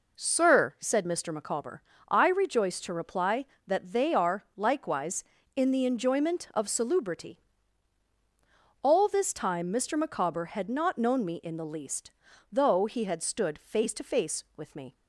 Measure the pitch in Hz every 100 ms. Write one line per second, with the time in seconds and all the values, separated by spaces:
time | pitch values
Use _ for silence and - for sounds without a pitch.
0 | _ - - - 339 247 127 _ - 220
1 | 175 170 - 151 - 156 127 - _ _
2 | _ 208 311 370 370 240 190 - - 165
3 | 160 190 180 233 277 _ - 190 180 214
4 | 302 262 175 196 _ - 208 277 - 143
5 | 156 - - _ _ - 262 262 254 240
6 | 254 269 311 349 - - 214 - 233 359
7 | 196 165 165 180 _ _ _ _ _ _
8 | _ _ _ _ _ _ _ _ 262 339
9 | 415 392 381 - 196 175 175 226 - 311
10 | 311 - 175 165 170 214 190 262 339 -
11 | 233 262 180 165 170 165 156 156 135 -
12 | - _ _ - _ 214 285 185 214 240
13 | 196 170 - - 175 151 - 214 - -
14 | - 277 156 - - - 151 156 131 _